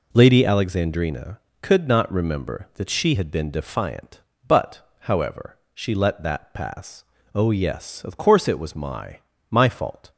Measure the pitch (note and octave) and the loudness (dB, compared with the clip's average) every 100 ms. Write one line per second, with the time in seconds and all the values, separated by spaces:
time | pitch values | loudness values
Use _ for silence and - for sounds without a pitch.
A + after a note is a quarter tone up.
0 | _ A#2+ B2+ B2+ A#2+ G2+ F#2 F2+ E2 E2 | _ 6 8 8 4 2 2 -2 -2 -2
1 | E2 C2+ - G#2 _ _ - F#3+ D3+ A2+ | -4 -6 -12 -16 _ _ 0 0 4 0
2 | - F#2 E2+ D2 B1 A1 - - G2 - | 2 -2 -2 -4 -6 -10 -12 -10 -6 -2
3 | E3 A#2+ D#2+ D#2+ D2+ D2+ - - F#2 G1+ | 0 0 -2 -4 -4 -6 -4 -6 -6 -8
4 | - - _ _ _ C#3+ - - _ _ | -16 -20 _ _ _ 2 2 -16 _ _
5 | - F#2+ C#2+ - - _ _ - - G2+ | -2 0 -2 -6 -16 _ _ -12 -4 0
6 | G2 - D#2 D2 _ - A1 - - - | 0 0 -6 -6 _ -10 -10 -10 -18 -20
7 | _ _ _ G2+ A2+ G#2 F2 A#1+ - - | _ _ _ 0 0 2 -2 -4 -12 -14
8 | F#2 - - G#3+ - E2 D2+ D#2 C#2+ A#1+ | -14 -2 4 4 4 -4 -6 -8 -8 -8
9 | G1+ - _ _ _ A2 C3 - - - | -12 -18 _ _ _ 2 2 0 -10 -10
10 | - | -20